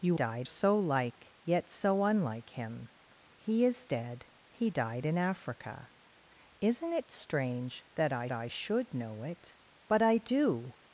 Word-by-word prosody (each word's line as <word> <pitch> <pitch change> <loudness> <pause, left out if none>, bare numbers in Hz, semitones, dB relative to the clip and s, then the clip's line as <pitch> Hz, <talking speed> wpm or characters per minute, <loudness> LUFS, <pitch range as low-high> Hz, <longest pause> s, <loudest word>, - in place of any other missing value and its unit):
You 175 -3 +3
died 125 -4 -1
so 200 +10 +3
like 135 - 0
yet 175 0 +1
so 200 -1 +2
unlike 175 - +1
him. 115 -1 -9 0.5
He 225 +2 +2
is 250 0 +2
dead. 120 +1 -4 0.2
He 230 -1 0
died 125 - -2
in 155 +2 +2
Africa. 180 +1 -3 0.7
Isn't 240 +11 +1
it 315 -5 -2
strange 125 -4 -3
that 155 -3 +2
I 120 -2 -2
I 115 -2 -3
should 225 - -2
know 115 -2 -6
it? 170 +3 -10 0.3
But 215 +1 +5
I 225 0 +7
do!" 230 - +1
160 Hz, 150 wpm, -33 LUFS, -, 0.7 s, I